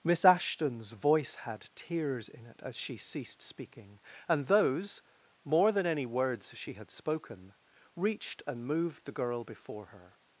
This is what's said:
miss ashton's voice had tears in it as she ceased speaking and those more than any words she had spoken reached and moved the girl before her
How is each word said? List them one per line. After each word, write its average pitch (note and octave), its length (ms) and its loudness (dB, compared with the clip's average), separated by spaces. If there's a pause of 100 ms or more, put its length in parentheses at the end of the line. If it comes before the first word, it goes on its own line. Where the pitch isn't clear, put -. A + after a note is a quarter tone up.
miss E3+ 220 2
ashton's B2+ 680 6
voice D3 420 2
had - 400 -8
tears C#3+ 520 -4
in A2+ 200 -16
it A2+ 160 -18
as B2+ 120 -6
she - 220 -6
ceased - 440 -10
speaking G#2 580 -12 (280)
and D3 200 2
those F3+ 560 4 (420)
more E3+ 260 4
than G3+ 140 0
any D3+ 220 0
words B2 480 -2
she - 180 -10
had G2+ 160 -12
spoken G2+ 640 -6 (420)
reached G#3 520 -4
and A#2+ 180 -6
moved D#3+ 400 -2
the C3+ 60 -6
girl A#2+ 320 -2
before G#2+ 440 -12
her F2+ 260 -20 (260)